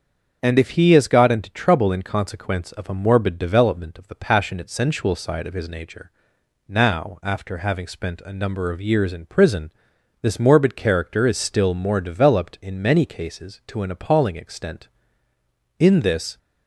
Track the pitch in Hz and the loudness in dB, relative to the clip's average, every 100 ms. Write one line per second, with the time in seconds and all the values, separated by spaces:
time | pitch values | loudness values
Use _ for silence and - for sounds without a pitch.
0 | _ _ _ _ 123 123 120 - 175 160 | _ _ _ _ 2 2 2 2 6 6
1 | 123 120 123 113 - - - 160 101 92 | 6 4 4 2 -4 -4 2 4 2 -2
2 | 92 107 98 - - 92 82 - 101 95 | -4 -4 -4 -8 -6 -6 -6 -14 -10 -4
3 | 104 123 95 87 87 110 117 87 80 - | 2 4 2 -4 0 2 2 0 -10 -16
4 | - - - 110 - 95 82 - 131 156 | -20 -18 0 0 0 -10 -10 -4 -4 -2
5 | 101 85 - 82 85 90 82 82 80 - | -4 -4 -6 -8 -8 -8 -10 -12 -14 -18
6 | - _ _ _ _ _ - 101 120 82 | -20 _ _ _ _ _ -6 0 0 0
7 | 98 92 98 98 - 90 101 92 87 - | -8 -10 -6 -6 -6 -6 -4 -6 -8 -8
8 | 92 87 - 95 98 95 90 87 104 110 | -8 -8 -12 -6 -6 -4 -6 -6 0 0
9 | 95 87 80 - 196 92 76 _ _ _ | 0 -4 -6 2 2 2 -8 _ _ _
10 | _ _ 117 - 120 151 135 - 110 90 | _ _ -4 2 6 6 4 0 0 0
11 | 82 107 123 104 - 110 95 90 95 104 | 0 -2 0 -2 -4 0 0 0 -2 -2
12 | 90 85 143 113 95 - 98 95 104 165 | -4 2 4 4 -2 -12 -12 -4 0 2
13 | 139 - 82 - 90 - - 113 95 87 | 0 -6 -10 -10 -18 -18 -12 -8 -6 -8
14 | - 156 117 82 - - 82 80 - _ | 0 0 0 -4 -14 -12 -12 -12 -20 _
15 | _ _ _ _ _ _ _ _ 175 190 | _ _ _ _ _ _ _ _ 4 4
16 | 98 82 - - _ _ | 2 -2 -6 -16 _ _